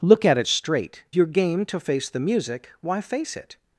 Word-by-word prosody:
Look 220 +4 +8
at 145 -10 +6
it 120 - -1
straight, - - 0
you're 180 -1 +5
game 180 +3 +1
to 185 - -4
face 140 -5 -3
the - - -5
music, 130 - -2
why, 185 +4 -3
face 255 +9 -5
it! - - -14
180 Hz, 205 wpm, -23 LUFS, 145-205 Hz, -, Look